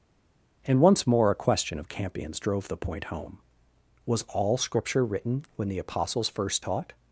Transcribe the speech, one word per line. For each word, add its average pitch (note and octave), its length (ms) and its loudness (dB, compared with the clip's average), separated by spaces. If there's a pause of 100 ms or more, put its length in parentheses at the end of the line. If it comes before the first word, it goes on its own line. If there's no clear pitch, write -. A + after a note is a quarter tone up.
(640)
And C3 160 4
once F#3 240 6
more A#2 240 6
a G2 60 2
question F#2 440 0
of D2+ 80 -12
Campion's - 520 -8
drove G2+ 280 -2
the F2 80 -6
point E2 300 -8
home. - 340 -10 (640)
"Was A#2 240 0
all G2+ 300 0
Scripture - 480 0
written A#2+ 400 -4 (100)
when G2+ 140 -2
the F#2+ 80 -4
Apostles F#2+ 500 -4
first - 340 -4
taught?" G#2+ 340 -4 (180)